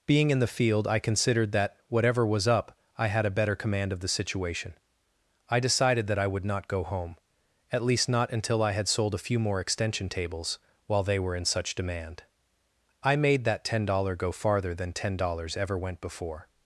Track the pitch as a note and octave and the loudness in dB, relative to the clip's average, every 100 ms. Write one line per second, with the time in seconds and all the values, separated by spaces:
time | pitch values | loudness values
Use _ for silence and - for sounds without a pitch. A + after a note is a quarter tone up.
0 | - D3 D3+ C3+ A#2 - A#2 G#2+ G#2+ A2 | 4 4 4 4 2 2 2 4 2 0
1 | - G#2+ - A#2 G#2+ G#2 G2+ _ _ A#2 | 2 2 2 2 2 2 0 _ _ 2
2 | A#2 A#2+ A2 G#2+ G2+ A2+ - _ _ - | 4 4 2 2 4 2 0 _ _ -4
3 | A2 A2 G#2+ G2 G#2 G2+ A2 G2+ G2 F#2 | 0 2 0 2 0 0 -2 0 -2 -4
4 | F#2 - G2 F#2+ F2 E2+ F#2+ - _ _ | -4 -4 -4 -4 -4 -6 -8 -14 _ _
5 | _ _ _ _ _ A#2+ B2 - C3 A#2+ | _ _ _ _ _ 0 2 2 4 2
6 | G#2 G2 G2 G2 G2+ G2 - F#2+ E2+ F#2+ | 2 0 0 0 -2 -4 -2 -4 -2 -6
7 | E2+ D#2+ _ _ _ _ _ B2+ A#2+ A#2+ | -6 -12 _ _ _ _ _ -2 2 2
8 | - A#2+ A#2+ A2+ - A2+ G#2+ G2+ G2+ - | 2 2 0 -2 0 2 2 0 -2 0
9 | G#2+ G2 - A#2+ A2 F#2+ - - A2 - | 0 -2 -2 0 0 -2 -2 -2 -2 -2
10 | F#2 - E2+ E2 E2 - _ _ - G#2 | -6 -4 -4 -6 -8 -8 _ _ -2 0
11 | F#2+ G2 F#2 F2+ F2 - F2 - F2+ E2+ | 2 0 0 -2 -2 -2 -4 -4 -4 -6
12 | E2 E2 - _ _ _ _ _ _ _ | -8 -14 -20 _ _ _ _ _ _ _
13 | C3+ C#3+ C#3+ C#3 A2+ G#2+ - A2+ G2+ G2 | 0 4 4 4 2 -2 0 0 2 0
14 | G2 F2+ F2+ - G#2+ G#2 F#2 E2+ F2+ - | 0 -2 -4 0 0 2 0 -4 -6 -4
15 | G#2 F#2 F2+ E2+ E2 F#2 F#2+ F#2 F#2 F2+ | -4 -2 -2 -2 -6 -4 -4 -2 -4 -6
16 | F2 - E2+ D#2 - _ | -10 -8 -8 -8 -14 _